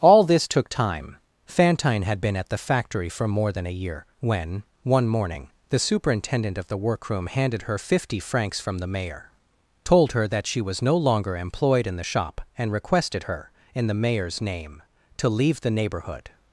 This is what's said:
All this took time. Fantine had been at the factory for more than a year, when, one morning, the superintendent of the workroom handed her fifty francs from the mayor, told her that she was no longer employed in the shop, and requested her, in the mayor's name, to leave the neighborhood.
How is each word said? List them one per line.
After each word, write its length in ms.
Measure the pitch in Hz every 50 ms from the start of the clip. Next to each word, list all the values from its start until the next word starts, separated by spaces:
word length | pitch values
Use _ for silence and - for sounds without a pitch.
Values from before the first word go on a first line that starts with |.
All 220 | - 175 202 220 196
this 240 | 160 170 160 -
took 200 | - - 139 123
time. 500 | - - - 117 101 85 76 67 - - _ _ _ _ _ _
Fantine 540 | - - - 175 175 170 - - 147 113 104
had 180 | 92 101 107 95
been 160 | 98 107 98
at 140 | 95 92 _
the 80 | -
factory 500 | 101 - - 139 123 110 - - 104 87
for 200 | 85 - - 117
more 240 | 107 101 104 107 104
than 160 | 92 98 87
a 120 | 90 90 92
year, 280 | 95 90 78 - - _ _ _
when, 440 | - 117 110 92 80 80 87 101 - _ _ _
one 260 | _ 123 131 131 123
morning, 420 | 113 113 113 104 87 80 69 67 - _ _ _ _
the 80 | -
superintendent 800 | 127 - - - 214 - 156 120 104 - - - 120 110 104 92
of 100 | 101 92
the 100 | _ 107
workroom 500 | 95 101 117 113 - - - 110 95 87
handed 360 | - - 135 135 131 117 104 -
her 140 | - 107
fifty 420 | 101 - - 180 180 - - 117 98
francs 400 | - - - 123 107 98 - -
from 200 | - 107 95 90
the 80 | 90
mayor, 440 | 90 98 95 92 90 - - - - _ _ _ _ _ _ _ _ _ _ _
told 300 | - 175 180 160 127 -
her 140 | 120 107
that 200 | 101 117 104 -
she 120 | - - 123
was 220 | 107 95 92 -
no 160 | 120 127 156
longer 400 | 180 156 135 113 107 101 101 90
employed 480 | 87 87 90 - - 151 139 131 123 117
in 120 | 107 90
the 60 | 87
shop, 400 | 85 - - 123 87 - - - - _ _
and 140 | - 120 107
requested 540 | 104 104 - - 185 175 156 - - 98 -
her, 260 | - 90 73 - - _ _ _ _ _
in 120 | 127 117
the 80 | 107 101
mayor's 460 | 107 113 117 120 107 92 85 - -
name, 420 | 110 101 92 85 78 76 73 76 - _ _ _ _ _ _
to 120 | - - 123
leave 320 | 110 110 135 156 151 -
the 160 | - 123 110
neighborhood. 540 | 110 107 104 95 85 - - 76 64 _ - _ _ _ _